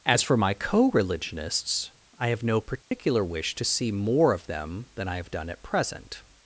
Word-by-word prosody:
As 120 -1 +6
for 135 - +4
my 100 -4 +3
co 230 - +4
religionists, 95 - 0 0.3
I 120 - 0
have 120 -1 -1
no 115 -2 +2
particular 130 - -2
wish 85 -3 -3
to - - -5
see 120 -3 +2
more 115 +11 +4
of - - -8
them 85 +9 -7
than 95 - -5
I 90 0 -4
have 85 - -9
done 85 -1 -7
at 85 - -10
present. - - -3
110 Hz, 195 wpm, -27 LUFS, 90-125 Hz, 0.3 s, As